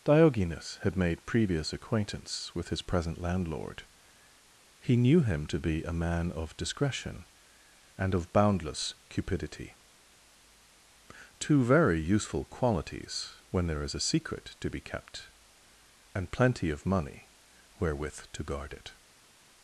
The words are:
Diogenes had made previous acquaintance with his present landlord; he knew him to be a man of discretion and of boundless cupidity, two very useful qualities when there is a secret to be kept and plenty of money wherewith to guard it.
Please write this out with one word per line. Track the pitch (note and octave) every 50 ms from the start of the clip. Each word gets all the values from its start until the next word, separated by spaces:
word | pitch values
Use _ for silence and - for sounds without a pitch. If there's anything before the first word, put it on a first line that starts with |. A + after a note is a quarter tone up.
| _
Diogenes | - D3 D#3 E3 D#3 A#2+ A2 F#2 E2 D#2 - - - - -
had | - G2+ E2+
made | F#2+ F2+ E2+ E2 - _
previous | - - A#2 A2 F#2+ F2 D#2 D2+ - -
acquaintance | - - - B2 G#2+ G2+ - - G#2 - - - - - - -
with | E2+ E2+ -
his | E2+ D#2+
present | - - - F2+ D#2+ E2+ D#2 -
landlord; | F2 F2 F2+ F#2 F2+ D#2+ D2+ A#1+ G1+ G1+ - - - - - - - - - - - - - _ _ - _ _ _ - - _
he | - - B2
knew | A#2+ B2 B2 D3+ F#3
him | C#3+ G#2+ E2 D2 D2+
to | - - D#2+
be | C#2 E2+ D#2+ D#2 -
a | E2
man | E2 E2+ E2+ E2+ E2+ E2+ E2+ F2
of | - D#2 D#2+ D#2 -
discretion | - E2+ - - - C#3+ C#3 - - - - - - - - - - - - - - - - - - - - -
and | - F#2+ F#2+ F#2+
of | F2+ E2+ -
boundless | - G#2+ G2+ G#2 G2+ F2+ E2 D2 C#2 - - - - - _ _
cupidity, | - - - - G2 D#2 D#2+ - - - B1 - - - - - - - _ _ _ - - - _ _ _ _ _ _ - _ _ - _ - _ _ - - - - - - - -
two | - - D3+ C#3+ B2
very | A#2 C3+ E3 E3 A2 E2+ D#2+
useful | D#2 E2 G2+ G#2+ - - - D2 C2
qualities | - - - C3 B2 A2 D#2 - - - - G1+ - - - - - - - - -
when | - F#2 F2
there | E2+ D#2 D2
is | D2 - -
a | D#2 -
secret | - - D#3+ - - - - - - - -
to | - D#2+
be | D2 D2+
kept | - - - - - - - - - - - - - - _ _ - - - - - - _ _ _ - _
and | G2+ F#2 -
plenty | - - B2 B2+ B2 - - D#2+
of | D2 C#2+ -
money | F#2 F#2+ F#2+ D2+ C2+ - - - - - - _ _ - - - _ - -
wherewith | F#2+ D#2+ D2 C#2 D2 C2 - - - - -
to | - D#2
guard | D2 C#2+ C#2 C#2+ C#2+ -
it. | - - - - - _ _ _ _ _ _ _ _ _ - - _